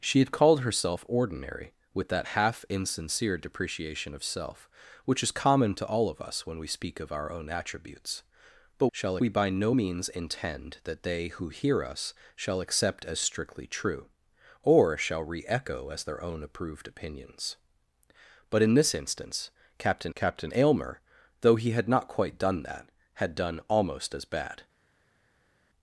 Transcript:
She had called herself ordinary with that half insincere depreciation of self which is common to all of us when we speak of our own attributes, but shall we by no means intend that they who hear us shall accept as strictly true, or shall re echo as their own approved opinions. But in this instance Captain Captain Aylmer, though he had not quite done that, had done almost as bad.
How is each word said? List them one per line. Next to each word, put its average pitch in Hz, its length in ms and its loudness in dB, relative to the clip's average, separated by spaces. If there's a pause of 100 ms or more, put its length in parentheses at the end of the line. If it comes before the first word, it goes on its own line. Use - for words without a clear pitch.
She - 160 4
had 131 120 6
called 151 300 8
herself 95 460 0
ordinary 85 640 -2 (200)
with 95 160 -2
that - 200 0
half 107 400 2
insincere 95 680 -2
depreciation 78 800 -6
of 71 80 -10
self - 440 -8 (380)
which 131 160 2
is 117 100 0
common 135 440 4
to - 100 -6
all 107 240 2
of 73 100 -8
us - 260 -8
when 80 120 -8
we 80 100 -8
speak - 320 -8
of 78 120 -8
our 76 200 -4
own 80 180 -8
attributes, - 760 -8 (560)
but 135 120 4
shall 95 300 -2
we 120 80 4
by 101 220 2
no 104 240 2
means 92 380 0
intend 76 760 -6
that 80 180 -8
they 87 280 -4
who 85 200 -8
hear 117 340 0
us 65 300 -8 (220)
shall 92 260 -2
accept - 440 0
as 82 140 -6
strictly - 460 -6
true, 76 420 -4 (540)
or 107 340 6
shall 80 280 -4
re 82 240 -6
echo 73 420 -4
as 73 140 -8
their - 200 -8
own 82 200 -8
approved 78 440 -10
opinions. - 680 -12 (960)
But 107 100 4
in 110 140 8
this 151 180 4
instance - 560 -8 (300)
Captain 92 360 -2
Captain 85 360 -2
Aylmer, 120 480 2 (380)
though 117 160 8
he 113 160 0
had 110 160 0
not 127 220 2
quite - 280 -2
done 95 280 0
that, - 240 -10 (260)
had 82 220 -2
done 85 320 -2
almost 101 440 0
as 69 120 -8
bad. - 380 -6 (1200)